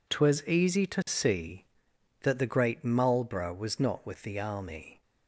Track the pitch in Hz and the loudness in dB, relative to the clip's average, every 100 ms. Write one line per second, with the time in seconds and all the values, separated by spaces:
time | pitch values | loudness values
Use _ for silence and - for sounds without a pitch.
0 | _ - 147 147 - 170 180 185 190 - | _ 4 4 4 2 2 4 2 0 -2
1 | - - 135 92 80 90 _ _ _ _ | -2 0 2 0 -4 -12 _ _ _ _
2 | _ _ 143 127 110 135 120 110 120 120 | _ _ -2 0 0 2 2 0 0 2
3 | 127 123 113 95 87 90 110 - 131 - | 4 2 0 -4 -4 -4 -6 0 0 0
4 | - 95 113 101 104 101 92 80 - - | -8 -10 -8 -6 -4 -6 -6 -10 -14 -20
5 | _ _ | _ _